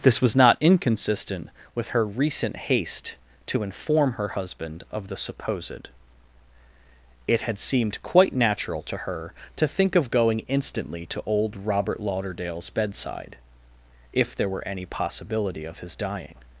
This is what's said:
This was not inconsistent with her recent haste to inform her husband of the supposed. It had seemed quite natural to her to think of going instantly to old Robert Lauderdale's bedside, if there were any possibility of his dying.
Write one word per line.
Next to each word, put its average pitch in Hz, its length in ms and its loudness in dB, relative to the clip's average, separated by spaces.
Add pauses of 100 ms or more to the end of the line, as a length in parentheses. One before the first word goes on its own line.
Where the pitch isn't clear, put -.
This 127 180 6
was 123 140 4
not 127 240 8
inconsistent 113 920 2 (240)
with 117 140 -4
her 113 160 2
recent 120 520 0
haste - 600 -2 (300)
to 113 160 0
inform 139 500 0
her 104 160 -4
husband 82 640 -6
of 98 180 -6
the 101 80 -4
supposed. - 720 -6 (1400)
It 117 140 2
had 107 180 -4
seemed 117 420 0
quite - 340 4
natural 104 520 0
to 101 100 -6
her 82 360 -6 (240)
to 151 100 2
think 190 280 0
of 143 160 4
going 113 360 4
instantly 104 600 -2
to - 180 -6
old 104 380 0
Robert 101 360 0
Lauderdale's 92 720 -4
bedside, 65 640 -4 (760)
if - 240 2
there 104 140 0
were 95 180 -6
any 95 180 -6
possibility 90 800 -4
of 82 140 -10
his 87 140 -8
dying. 95 480 -8 (200)